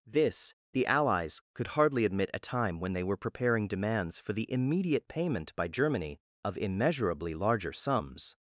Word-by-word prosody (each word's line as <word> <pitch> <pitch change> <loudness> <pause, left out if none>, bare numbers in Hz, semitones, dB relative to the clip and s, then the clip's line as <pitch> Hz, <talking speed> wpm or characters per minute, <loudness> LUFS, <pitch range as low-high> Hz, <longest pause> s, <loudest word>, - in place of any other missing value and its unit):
This - - +1 0.2
the 125 - +3
Allies 90 - +3
could - - -4
hardly 150 -7 +4
admit 95 -1 +1
a - - -3
time 115 -9 -1
when 95 +2 -3
they 90 0 -2
were 100 +2 -1
preparing 115 0 +1
demands 100 -2 -1
for 105 - -5
the 110 +4 -4
immediate 145 +6 +1
payment 155 - -3
by 85 - -1
Germany 115 - 0 0.2
of - - -3
immeasurably 95 - 0
larger 100 +3 +1
sums. 65 - -1
105 Hz, 160 wpm, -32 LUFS, 90-130 Hz, 0.2 s, hardly